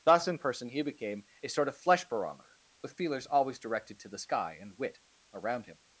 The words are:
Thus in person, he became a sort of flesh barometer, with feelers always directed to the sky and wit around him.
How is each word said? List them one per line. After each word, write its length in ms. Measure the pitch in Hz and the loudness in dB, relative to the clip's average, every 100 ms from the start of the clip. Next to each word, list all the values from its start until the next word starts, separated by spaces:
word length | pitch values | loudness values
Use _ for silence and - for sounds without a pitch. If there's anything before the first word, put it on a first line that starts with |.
Thus 240 | - 170 170 | 8 6 4
in 100 | 131 | 0
person, 320 | 135 120 123 | -2 -2 -6
he 120 | 135 | -4
became 420 | 147 - 110 104 - - | -4 -4 -6 -6 -10 -12
a 40 | 131 | -4
sort 200 | - 139 | 0 0
of 100 | - | 0
flesh 280 | 175 175 | 4 4
barometer, 520 | - 113 82 71 - - _ _ | 4 -2 -2 -6 -20 -20 _ _
with 120 | - | -14
feelers 340 | - 170 135 - | -6 -2 -2 2
always 320 | 143 135 120 | 2 2 -2
directed 400 | 113 113 - 107 | -4 -4 -4 -18
to 100 | 104 | -14
the 80 | 98 | -12
sky 400 | - 131 85 80 | -4 -2 -2 -8
and 180 | 101 95 | -16 -8
wit 220 | 139 - _ _ _ | -8 -8 _ _ _
around 320 | 101 104 123 | -6 -4 -4
him. 120 | 95 80 _ _ | -8 -20 _ _